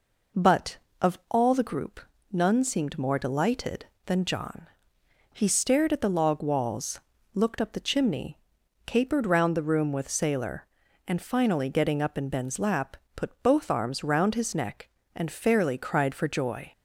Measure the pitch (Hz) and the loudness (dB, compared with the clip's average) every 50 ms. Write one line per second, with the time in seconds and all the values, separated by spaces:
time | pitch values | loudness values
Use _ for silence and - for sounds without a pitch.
0 | _ _ _ _ _ _ _ 185 175 190 170 - - - - - _ _ _ _ | _ _ _ _ _ _ _ 4 4 4 4 4 0 -8 -14 -14 _ _ _ _
1 | - 180 175 - _ _ - 226 233 247 262 262 233 - - 139 - - _ - | 0 0 0 -2 _ _ 0 2 4 4 4 2 0 -2 -4 -6 -6 -8 _ -18
2 | - _ _ _ _ _ - 175 175 185 214 254 262 - - 185 151 143 160 156 | -20 _ _ _ _ _ -2 2 2 4 4 2 2 0 -2 -2 -4 -2 -4 -4
3 | 131 131 139 135 - 127 131 143 165 220 247 - - - - - - _ _ _ | -2 -2 -2 -2 -2 -2 0 0 0 0 0 -2 -6 -8 -10 -10 -14 _ _ _
4 | _ - 185 185 180 - 151 110 - - - - 165 - _ _ _ _ _ _ | _ -2 -2 0 0 -2 -4 -6 -8 -12 -12 -16 -18 -20 _ _ _ _ _ _
5 | _ _ _ _ _ _ _ - 220 190 - - - - 254 294 311 311 302 285 | _ _ _ _ _ _ _ -2 0 0 0 0 2 2 2 2 4 0 0 0
6 | - 202 180 165 160 156 151 151 160 147 147 135 123 117 107 113 - - - - | 0 0 2 2 2 2 2 0 -2 -2 0 0 0 -2 -4 -6 -8 -8 -10 -12
7 | _ _ _ _ _ _ _ 196 214 226 - - 226 - - 190 - - - 277 | _ _ _ _ _ _ _ 0 0 0 0 -4 -6 -4 -4 -8 -6 -2 0 2
8 | 277 226 147 127 - - - _ _ _ _ _ _ _ _ _ _ - - 233 | 2 2 0 -2 -6 -10 -12 _ _ _ _ _ _ _ _ _ _ -2 0 0
9 | 254 254 302 294 226 190 175 170 170 170 165 165 147 151 160 156 151 147 139 139 | 0 2 0 -2 2 2 4 4 4 4 2 0 0 2 2 2 2 0 -2 -4
10 | 135 - - - - 151 143 131 120 95 67 - - _ _ _ _ _ _ _ | -4 -4 -4 -2 0 0 0 -2 -4 -6 -8 -10 -14 _ _ _ _ _ _ _
11 | _ - 180 170 - - - 254 254 226 185 147 131 135 - 156 151 151 151 147 | _ -4 -4 -4 -2 -2 0 2 2 2 2 0 0 0 2 2 2 2 2 0
12 | 147 151 _ 156 139 135 139 135 127 131 - - 196 214 190 143 135 - - - | 0 -2 _ -4 -4 -2 -4 -4 -4 -4 -4 -2 -2 0 0 -2 -4 -6 -10 -20
13 | _ _ _ - - - _ _ _ 240 285 302 - - 143 120 110 120 143 - | _ _ _ -8 -8 -8 _ _ _ 4 4 4 2 0 -2 0 0 -2 -4 -6
14 | - 147 147 151 180 214 214 233 226 - - 165 120 101 - _ - _ _ _ | 0 0 2 4 2 2 0 -2 -4 -2 -2 -4 -4 -4 -8 _ -20 _ _ _
15 | _ _ _ - 170 156 - - - 220 233 220 185 143 127 131 - - - 151 | _ _ _ -6 -6 -6 -6 0 2 4 4 4 2 0 -2 -4 -6 0 0 2
16 | 143 135 139 - - 143 - 160 135 123 107 - - - _ _ | 2 2 0 -2 -4 -2 -2 -2 -2 -2 -4 -8 -12 -16 _ _